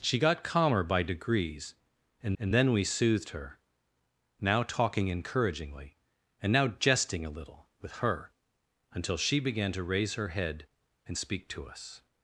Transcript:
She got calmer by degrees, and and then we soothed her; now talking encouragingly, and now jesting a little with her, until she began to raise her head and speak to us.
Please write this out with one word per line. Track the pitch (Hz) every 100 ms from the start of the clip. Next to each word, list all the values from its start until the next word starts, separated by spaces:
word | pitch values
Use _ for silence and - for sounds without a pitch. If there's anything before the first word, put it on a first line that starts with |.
She | - 123
got | 156 170
calmer | - 170 160 107
by | 85 92
degrees, | 87 87 - 113 82 76 - _ _ _ _ _
and | 110 95
and | 101
then | 113 131
we | 110
soothed | 92 - 117 107 -
her; | 76 69 - _ _ _ _ _ _ _ _
now | 98 110
talking | 117 - 113 - 95
encouragingly, | 90 - 131 110 78 73 69 71 _ _ _ _ _
and | 101
now | 131 135
jesting | 98 135 131 - 87
a | 80
little | 76 71 - _ _
with | - -
her, | 120 85 - _ _ _ _ _ _
until | - 85 85
she | - 147
began | 131 110 101
to | 95
raise | 87 95 104
her | - 101
head | 87 85 76 - _ _ _
and | - 87
speak | - 95 _
to | - 69
us. | - - - _ _